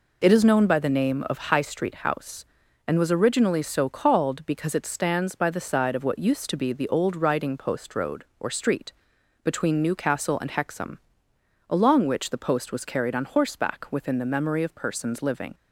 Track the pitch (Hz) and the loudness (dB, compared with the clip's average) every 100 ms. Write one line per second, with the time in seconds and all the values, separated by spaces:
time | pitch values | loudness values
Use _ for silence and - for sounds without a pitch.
0 | _ _ 185 220 220 214 208 156 147 135 | _ _ 6 8 8 6 6 4 4 2
1 | 135 135 - 139 - 151 151 - - - | 2 -2 -4 -6 2 2 2 -6 -6 -4
2 | - - - - - _ _ _ - 165 | -4 -4 -8 -18 -20 _ _ _ -2 0
3 | 165 170 220 247 208 165 147 - 135 - | 2 2 2 4 2 0 -2 -2 -2 2
4 | 294 220 139 131 160 147 160 156 - - | 2 4 2 -4 -6 -4 -2 -4 -4 -4
5 | 175 175 185 - 170 170 - 139 127 127 | 0 0 -2 -2 -2 -2 -2 0 0 -2
6 | 135 - 190 285 - 147 127 127 135 160 | -2 0 -2 -2 -4 -4 -4 -4 -2 0
7 | 185 175 156 151 147 135 - 78 - 107 | 0 0 0 0 -2 -4 -4 -6 -6 -6
8 | 78 71 - _ - - - 175 - _ | -4 -6 -14 _ -8 -4 -2 -2 -6 _
9 | _ _ _ _ - - 170 156 156 185 | _ _ _ _ -4 0 0 2 0 0
10 | 156 143 - 147 143 - 147 - - - | 0 0 -2 -4 -2 -6 -6 -8 -10 -12
11 | _ _ _ _ _ _ _ 175 226 302 | _ _ _ _ _ _ _ 2 6 6
12 | 151 123 - - - 123 - 127 - 135 | 4 0 -4 -6 -2 -2 -2 -10 -6 -4
13 | 123 123 139 294 285 - 101 - - 143 | -2 -4 -2 0 0 -2 -4 -4 -8 -6
14 | - 127 123 139 151 156 160 - 117 - | -2 -4 -2 -2 -2 -2 -4 -4 -8 -4
15 | 117 117 143 120 - - _ | -6 -4 -4 -4 -8 -12 _